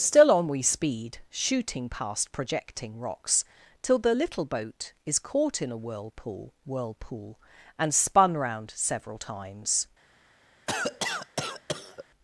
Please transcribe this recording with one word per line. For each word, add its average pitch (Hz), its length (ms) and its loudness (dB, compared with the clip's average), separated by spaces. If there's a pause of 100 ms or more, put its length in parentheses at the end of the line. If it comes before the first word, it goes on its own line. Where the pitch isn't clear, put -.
Still 294 280 10
on 175 160 6
we 139 160 -2
speed, 117 560 0 (100)
shooting - 580 -2
past 107 440 -4
projecting 117 680 -6
rocks, - 480 0 (380)
till 254 160 4
the 233 160 4
little 240 320 0
boat 113 480 -6 (120)
is 151 140 0
caught 285 420 0
in 123 120 -4
a 113 40 -8
whirlpool 110 760 -10 (120)
whirlpool 113 720 -8 (400)
and 156 160 0
spun 180 440 6
round 110 360 -6
several 110 440 -4
times. 101 720 -4 (2250)